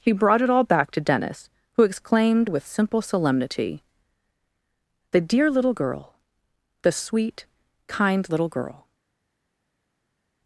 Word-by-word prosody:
He 235 - +3
brought 215 +3 +4
it 255 - +2
all 255 +1 +5
back 240 - +2
to - - -3
Dennis, - - -2 0.2
who 235 - +6
exclaimed 225 +2 +2
with 145 -7 -3
simple 215 +1 -1
solemnity:" 135 - -2 1.3
The 180 - +4
dear 255 - +2
little 255 -2 +1
girl - - -6 0.7
the - - +4
sweet, 225 0 -4 0.4
kind 195 -3 0
little 165 +1 -1
girl 125 -5 -9
215 Hz, 120 wpm, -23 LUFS, 175-230 Hz, 1.3 s, who